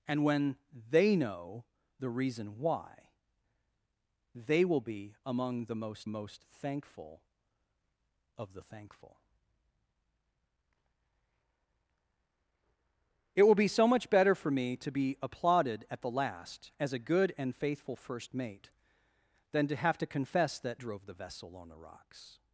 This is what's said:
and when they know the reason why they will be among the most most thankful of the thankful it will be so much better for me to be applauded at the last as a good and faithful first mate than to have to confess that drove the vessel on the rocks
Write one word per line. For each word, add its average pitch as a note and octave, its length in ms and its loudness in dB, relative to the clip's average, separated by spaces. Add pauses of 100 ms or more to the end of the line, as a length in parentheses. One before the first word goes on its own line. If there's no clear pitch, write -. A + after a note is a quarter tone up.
and D3 160 0
when C#3+ 340 2 (140)
they D#3 440 4
know G2+ 500 -4 (340)
the C3 100 -6
reason A#2 480 -4
why C3+ 520 -4 (1200)
they D3+ 320 2
will E3 160 0
be G#2 340 -12 (100)
among B2 400 -4
the A#2 100 -8
most G#2+ 340 -10
most G#2+ 340 -10
thankful C#3 840 -12 (1120)
of G2 180 -12
the F#2 80 -14
thankful - 580 -20 (4000)
it G3 80 8
will G#3+ 120 10
be G3+ 120 6
so A3+ 180 6
much A#3+ 240 4
better F#3+ 240 6
for E3 160 -2
me B2+ 280 0
to D3 140 -8
be C3+ 300 0
applauded C#3 680 2
at - 120 -8
the B2+ 80 -4
last A2+ 680 -6
as C#3 140 -2
a B2+ 80 -4
good E3+ 360 0
and C3 180 -4
faithful C#3+ 420 -6
first - 360 -12
mate A2+ 380 -8 (840)
than D3 160 4
to D3 80 -2
have D#3+ 220 2
to E3 80 -2
confess D3 540 -2
that A#2+ 180 -6
drove G#2 300 -10
the G2 80 -14
vessel F2+ 420 -14
on F2 140 -16
the D#2 80 -18
rocks - 640 -20 (140)